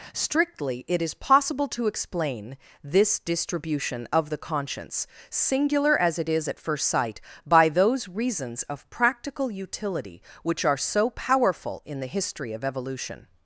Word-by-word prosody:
Strictly, 150 Hz, -, 0 dB
it 175 Hz, -1 st, 0 dB
is 165 Hz, -2 st, -1 dB
possible 280 Hz, +1 st, +4 dB
to 235 Hz, -2 st, -2 dB
explain 135 Hz, -, -3 dB, 0.3 s
this 190 Hz, +9 st, +4 dB
distribution 155 Hz, -7 st, -3 dB
of 160 Hz, -2 st, +2 dB
the 150 Hz, -, -3 dB
conscience, 145 Hz, -3 st, -4 dB, 0.2 s
singular 290 Hz, +2 st, +3 dB
as 170 Hz, -2 st, +2 dB
it 165 Hz, -1 st, -3 dB
is 160 Hz, -1 st, 0 dB
at -, -, -5 dB
first 150 Hz, -5 st, 0 dB
sight, 110 Hz, -3 st, 0 dB, 0.2 s
by 165 Hz, -1 st, +8 dB
those 205 Hz, -, +3 dB
reasons 180 Hz, -, -3 dB
of 145 Hz, -1 st, -10 dB
practical 250 Hz, +2 st, 0 dB
utility 190 Hz, -, -6 dB, 0.2 s
which 170 Hz, +1 st, -1 dB
are 145 Hz, -2 st, +4 dB
so 210 Hz, -, +2 dB
powerful 250 Hz, -6 st, +1 dB
in 145 Hz, -2 st, -8 dB
the 130 Hz, -1 st, -6 dB
history 185 Hz, -, -3 dB
of 110 Hz, -, -9 dB
evolution. 130 Hz, -1 st, -5 dB
170 Hz, 145 wpm, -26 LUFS, 140-235 Hz, 0.3 s, by